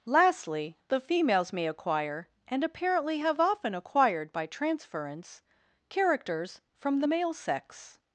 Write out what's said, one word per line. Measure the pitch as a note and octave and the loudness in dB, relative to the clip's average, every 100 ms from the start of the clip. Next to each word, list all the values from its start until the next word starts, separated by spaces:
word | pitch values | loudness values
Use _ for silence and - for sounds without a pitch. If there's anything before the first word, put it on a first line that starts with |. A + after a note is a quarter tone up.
Lastly, | - C#4+ F#4 - - D#3 D3+ - _ | 2 4 6 4 -6 -4 -6 -12 _
the | C4 | -4
females | C4 E4+ D4+ F#3+ F3+ | 0 2 4 2 2
may | F#3 E3 | -2 -4
acquire, | D#3 F3+ D#3 D3+ D3+ E3+ _ - | -4 -2 0 -2 -6 -12 _ -6
and | C4 | -4
apparently | D#4+ - F4+ F4+ D4 D#4 | -4 -2 0 0 0 -2
have | D#4 D4+ | -2 2
often | F4 G#4 A3+ | 2 2 -4
acquired | F#3 - C#4+ C4 E3 D#3 | -6 -2 4 4 2 -4
by | E3 D#3+ | -6 -6
transference, | - D4+ D#4 - D#3+ D3 D3+ - - _ _ _ _ _ | -4 -2 -2 -4 -6 -6 -10 -14 -20 _ _ _ _ _
characters | F#4+ F#4+ C#4+ - D#3+ F3+ - _ | 0 2 2 -2 -4 -6 -12 _
from | _ C#4 C#4 | _ -2 0
the | |
male | D4 E4 E4+ | 0 0 -2
sex. | D#4 - C3+ _ - - - _ | -4 -4 -4 _ -20 -20 -20 _